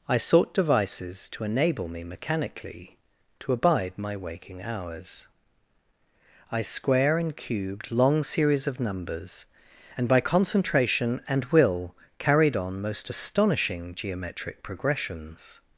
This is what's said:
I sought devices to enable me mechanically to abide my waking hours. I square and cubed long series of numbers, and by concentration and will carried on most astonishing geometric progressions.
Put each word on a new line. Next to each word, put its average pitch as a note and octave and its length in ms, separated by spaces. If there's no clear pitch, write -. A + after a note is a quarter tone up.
I B2+ 100
sought - 360
devices G#2 760
to - 140
enable A2+ 440
me E2+ 160
mechanically F2+ 960
to - 140
abide A#2+ 440
my G#2 200
waking F#2 440
hours. F#2 640
I A2+ 100
square C3+ 560
and E3 180
cubed G2+ 560
long C3+ 320
series D3 440
of C3 140
numbers, F2+ 680
and B2 120
by B2+ 120
concentration C#3 1080
and C3+ 180
will F2+ 480
carried D3 380
on F#2+ 240
most G#2+ 280
astonishing F#2 840
geometric F#2 680
progressions. E2+ 1000